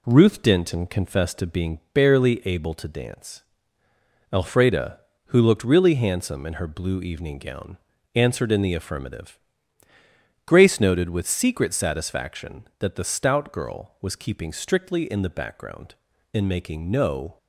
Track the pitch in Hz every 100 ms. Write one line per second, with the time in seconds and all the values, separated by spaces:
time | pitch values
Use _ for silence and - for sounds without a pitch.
0 | - 127 202 - 113 92 85 85 87 -
1 | 87 98 87 - 87 90 85 80 _ 139
2 | 139 135 127 117 95 90 80 80 80 73
3 | 58 - - - _ _ _ _ _ _
4 | _ _ _ 98 - 127 127 80 64 -
5 | _ _ _ 123 113 107 113 165 185 139
6 | 110 87 - 69 76 82 85 76 92 95
7 | 87 82 78 69 67 65 - 87 _ _
8 | _ 117 120 123 117 104 98 85 - 73
9 | 65 65 - _ _ _ _ _ _ _
10 | _ _ _ _ - 175 190 - 98 90
11 | 87 87 - - 254 240 107 - 87 76
12 | - 64 62 - - - - _ 98 -
13 | 85 - 131 143 143 - 64 50 - _
14 | 95 - - 101 80 - - 185 185 175
15 | 160 104 92 76 60 - 50 50 - _
16 | _ _ _ 107 98 90 - 78 85 123
17 | 104 67 78 -